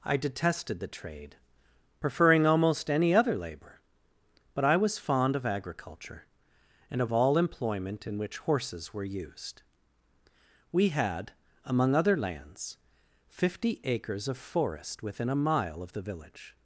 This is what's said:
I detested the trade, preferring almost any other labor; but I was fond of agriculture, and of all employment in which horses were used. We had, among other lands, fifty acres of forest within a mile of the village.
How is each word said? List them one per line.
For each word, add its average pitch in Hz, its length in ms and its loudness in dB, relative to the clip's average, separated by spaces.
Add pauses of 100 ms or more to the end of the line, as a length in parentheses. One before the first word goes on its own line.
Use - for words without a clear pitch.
I 143 140 0
detested 135 600 -2
the 95 80 -6
trade, 73 480 -12 (640)
preferring 160 480 4
almost 160 420 4
any 165 240 2
other 220 240 4
labor; 82 440 -10 (720)
but 135 100 2
I 147 100 6
was 208 220 2
fond 135 380 2
of 127 100 -4
agriculture, 92 800 -6 (640)
and 127 120 -2
of 117 120 0
all 131 240 4
employment 107 720 -2
in 104 100 -6
which 104 220 -6
horses 127 560 -4
were 104 80 -6
used. 95 580 -10 (1120)
We 190 180 4
had, 107 440 -2 (320)
among 127 280 2
other 170 240 4
lands, 78 600 -8 (480)
fifty - 560 -2
acres 110 440 -2
of 131 120 -4
forest 98 640 -4
within 107 260 -4
a 135 60 0
mile 127 480 0
of 90 100 -12
the 104 80 -6
village. 90 540 -12 (100)